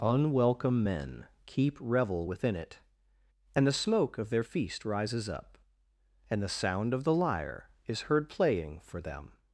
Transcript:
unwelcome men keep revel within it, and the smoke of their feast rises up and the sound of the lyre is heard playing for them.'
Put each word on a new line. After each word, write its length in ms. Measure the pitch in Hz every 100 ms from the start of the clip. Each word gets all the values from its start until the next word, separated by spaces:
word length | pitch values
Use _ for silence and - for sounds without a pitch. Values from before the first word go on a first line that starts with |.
unwelcome 800 | 107 127 151 135 120 123 127 123
men 440 | 104 85 67 60 - _ -
keep 320 | - 139 -
revel 480 | 117 123 117 87 85
within 300 | 90 123 90
it, 240 | 78 - _ _ _ _ _ _ _ 139
and 100 | 139
the 60 |
smoke 460 | 139 - 220 143 -
of 120 | 110
their 140 | 117
feast 440 | 113 175 98 -
rises 440 | 110 104 107 117 107
up 280 | 80 - - _ _ _ _ _ _ _
and 120 | 104
the 80 | 98
sound 440 | - 101 92 113
of 100 | 127
the 120 | 147
lyre 540 | 160 175 87 71 60 - _ -
is 160 | 113
heard 260 | - 151 151
playing 500 | - 175 95 78 78
for 220 | - 85
them.' 320 | 78 71 69 _ _